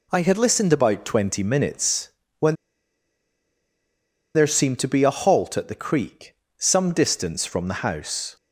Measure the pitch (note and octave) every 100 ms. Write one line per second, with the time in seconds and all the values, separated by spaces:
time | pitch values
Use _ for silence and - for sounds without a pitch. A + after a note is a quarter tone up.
0 | _ F#3 E3+ G3 A#3 - F#3+ D3 A#2+ G2+
1 | - A2+ G2 - G2 C#3+ G2+ - - -
2 | - _ _ _ D#3 D#3 _ _ _ _
3 | _ _ _ _ _ _ _ _ _ _
4 | _ _ _ D#3+ D3 - C#3 B2+ C3 C#3
5 | C3+ - G3 D3+ F2+ - - - - F3
6 | F#3 _ - _ _ _ - F#3 F#3 E3
7 | C#3+ - F2 D#2+ - F#2 F2+ F#2 A#2 D#2
8 | C#2+ - - - _